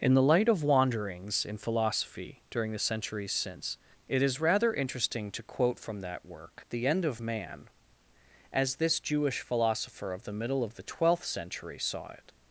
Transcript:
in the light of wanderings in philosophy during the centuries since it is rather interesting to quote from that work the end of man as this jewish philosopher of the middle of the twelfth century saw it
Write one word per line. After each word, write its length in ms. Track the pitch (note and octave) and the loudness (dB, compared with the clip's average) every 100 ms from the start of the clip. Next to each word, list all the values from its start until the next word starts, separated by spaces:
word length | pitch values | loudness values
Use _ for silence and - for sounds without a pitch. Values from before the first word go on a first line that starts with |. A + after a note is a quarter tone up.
in 140 | C3 | 6
the 80 | C3 | 6
light 260 | C3+ E3+ A3 | 8 6 6
of 140 | G3 | 4
wanderings 800 | D3 C3+ C3 A#2 G2+ F2+ G2 - - | 4 6 6 2 -2 -6 -4 -4 -4
in 120 | G#2+ | -4
philosophy 800 | - A2+ A2 - - - F#2 - _ | 0 2 2 0 -6 -8 -10 -12 _
during 220 | A#2+ A2 | -4 -2
the 80 | G#2+ | -2
centuries 540 | - A2 - G#2+ G2+ | -2 -2 -4 -6 -4
since 440 | - G2+ E2+ - - _ - - | -4 -4 -6 -8 -10 _ -20 -2
it 140 | C3 | 0
is 180 | C#3 C3 | 2 2
rather 320 | D#3+ G3+ A#3 | 2 4 2
interesting 560 | - C3+ B2+ - A#2 G#2 | 0 -4 -2 -4 -2 -6
to 140 | - | -8
quote 360 | - - B2 A#2 | -10 0 2 2
from 220 | - G#2 | -6 -6
that 240 | F#2 F2 | -6 -8
work 400 | F2 D#2+ E2 - - | -10 -14 -14 -18 -8
the 160 | A#2+ B2 | -2 2
end 180 | F3+ | 2
of 160 | E3+ A2 | 0 -2
man 460 | A2+ A2+ E2+ D2+ A2+ _ _ _ _ _ _ - - | -4 -4 -6 -12 -16 _ _ _ _ _ _ -20 -4
as 220 | - C3+ | -2 -2
this 260 | - E3 - | 0 0 0
jewish 400 | - D3 D3 - | 0 2 2 -2
philosopher 720 | - A#2+ A2+ A2 - - G2+ | -2 2 4 2 -4 -6 -6
of 100 | F#2 | -4
the 80 | - | -6
middle 320 | G#2 A#2+ C3+ | -4 -2 0
of 120 | A2+ | -2
the 80 | - | -6
twelfth 440 | - - E3 E3+ | -12 2 2 2
century 540 | - G2 F2 - E2+ D#2+ | -2 -6 -6 -8 -10 -6
saw 300 | - E2 E2 | -6 -6 -8
it 240 | - - _ _ | -14 -20 _ _